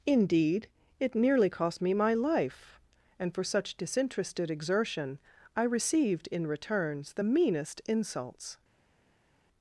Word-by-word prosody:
Indeed, 190 - +4 0.3
it 260 -2 0
nearly 235 -3 +5
cost 170 0 -3
me 180 +1 +2
my 215 +3 +3
life; 280 +8 -1 0.4
and 175 -2 -4
for 185 - -1
such 200 +1 -1
disinterested 185 -4 -2
exertion 160 -4 -2 0.4
I 225 - +2
received, 235 - +2
in 170 -2 -4
returns, 150 -2 -3
the 205 - -3
meanest 205 - +1
insults. 210 - -4
195 Hz, 120 wpm, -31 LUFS, 165-230 Hz, 0.4 s, nearly